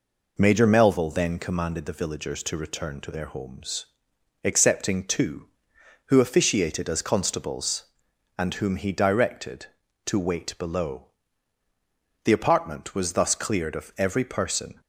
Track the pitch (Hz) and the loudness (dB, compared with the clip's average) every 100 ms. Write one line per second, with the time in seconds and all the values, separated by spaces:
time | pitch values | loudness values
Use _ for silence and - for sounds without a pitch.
0 | _ _ _ - 101 104 113 113 110 87 | _ _ _ 4 4 6 6 8 6 4
1 | 80 82 85 85 - 87 85 82 80 80 | -2 0 -2 -2 -4 -4 -2 -4 -8 -6
2 | 82 76 - 71 - 80 78 - 80 71 | -6 -6 -8 -8 -8 -8 -8 -8 -10 -10
3 | - 78 73 65 65 65 - - - _ | -10 -10 -10 -10 -12 -14 -10 -10 -12 _
4 | _ _ _ _ 101 - 123 - - 92 | _ _ _ _ -2 4 4 2 -2 -4
5 | 92 - 107 67 - _ _ _ - _ | -4 -2 -2 -4 -16 _ _ _ -20 _
6 | _ 131 123 180 - 110 82 85 85 80 | _ 4 6 2 2 0 0 -2 -4 -4
7 | - 107 - - 76 64 - - _ _ | 0 0 0 -4 -8 -6 -6 -6 _ _
8 | _ _ _ - 92 - 104 90 101 90 | _ _ _ -6 -4 -2 -4 -2 -4 2
9 | 98 104 120 - - 64 - _ _ _ | 2 4 0 -2 -14 -14 -16 _ _ _
10 | - 107 90 85 - - 85 90 80 65 | -2 0 0 -2 -6 -8 -4 -4 -4 -8
11 | _ _ _ _ _ _ _ _ _ _ | _ _ _ _ _ _ _ _ _ _
12 | _ _ - 107 - 165 82 71 - 98 | _ _ 2 4 4 2 0 -12 -8 -6
13 | 87 98 90 - - 101 80 78 - - | -2 0 0 -2 -2 -2 -2 -8 -12 -4
14 | 95 127 127 - 90 - - - | -2 0 -4 -4 -2 -4 -6 -16